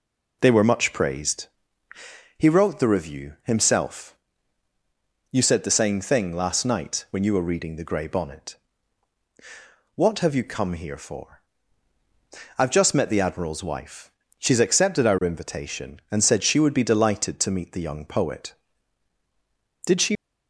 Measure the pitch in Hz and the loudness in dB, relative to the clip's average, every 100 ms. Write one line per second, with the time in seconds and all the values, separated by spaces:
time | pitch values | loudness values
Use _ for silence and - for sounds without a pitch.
0 | _ _ _ _ 131 110 110 117 - - | _ _ _ _ 6 6 6 2 -2 -2
1 | 73 67 76 - - _ _ _ _ - | -4 -2 -6 -8 -12 _ _ _ _ -20
2 | - - _ _ 156 175 202 147 120 98 | -20 -20 _ _ 4 6 2 2 2 2
3 | 80 71 71 - - 113 - 107 71 - | 0 -12 -14 -10 -2 0 2 2 0 -8
4 | - _ _ _ _ _ _ _ _ _ | -20 _ _ _ _ _ _ _ _ _
5 | _ _ _ 131 - 117 98 - 110 98 | _ _ _ 0 2 2 2 0 0 -2
6 | - 131 92 85 90 - 123 107 73 - | 0 0 0 -4 -2 -2 -2 -4 -4 -10
7 | - 95 101 98 87 85 80 80 85 82 | -6 -2 0 0 0 -4 -6 -10 -6 -6
8 | 78 92 76 69 - - _ _ _ _ | -4 -6 -6 -12 -18 -20 _ _ _ _
9 | _ _ _ _ - - - _ _ - | _ _ _ _ -20 -20 -20 _ _ 0
10 | 190 208 170 139 110 - 95 82 80 69 | 0 2 0 0 -4 -4 -4 -4 -8 -12
11 | - 69 - - _ _ _ _ _ _ | -12 -14 -14 -20 _ _ _ _ _ _
12 | _ _ _ - - - 127 190 185 147 | _ _ _ -20 -12 -2 2 4 4 2
13 | 120 104 90 90 82 78 90 69 65 - | 2 2 0 -2 -8 -6 -8 -8 -10 -20
14 | - _ _ _ - 120 117 - 196 160 | -20 _ _ _ 0 2 4 4 2 4
15 | 113 95 90 82 82 78 71 - 67 73 | 2 4 0 -4 -8 -10 -10 -10 -12 -16
16 | _ 107 - 110 - 147 151 139 113 107 | _ 0 2 2 2 2 2 2 2 2
17 | 110 101 - 78 - 95 85 92 82 73 | 2 0 -6 -4 -4 -4 -6 -8 -8 -8
18 | 76 113 82 65 - _ _ _ _ _ | -6 -4 -4 -6 -14 _ _ _ _ _
19 | _ _ _ _ _ _ _ _ - 180 | _ _ _ _ _ _ _ _ 0 0
20 | - 208 _ _ | 2 -2 _ _